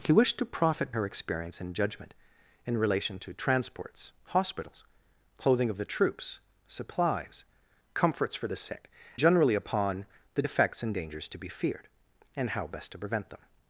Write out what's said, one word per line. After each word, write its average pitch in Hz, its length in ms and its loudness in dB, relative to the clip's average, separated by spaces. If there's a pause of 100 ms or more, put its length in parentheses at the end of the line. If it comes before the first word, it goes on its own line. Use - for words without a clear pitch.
He 151 100 4
wished 214 260 4
to 160 60 0
profit 156 460 -2
her 113 160 -2
experience 85 540 -6
and 90 140 -6
judgment - 400 -2 (520)
in 120 100 0
relation 101 440 0
to - 120 -12
transports, - 800 -4 (140)
hospitals, - 580 -4 (540)
clothing 127 320 4
of 95 80 -4
the 101 80 -2
troops, - 540 -2 (260)
supplies, - 800 -4 (480)
comforts - 420 2
for 113 120 -4
the 98 80 -2
sick, - 340 -8 (280)
generally 156 360 6
upon 98 520 0 (280)
"the 143 80 2
defects - 440 2
and 110 100 -2
dangers 80 360 -4
to 87 100 -10
be 90 80 -8
feared," - 400 -4 (480)
and 120 160 -2
how 98 160 -2
best - 240 -10
to 87 80 -14
prevent 104 320 -4
them. - 80 -16 (300)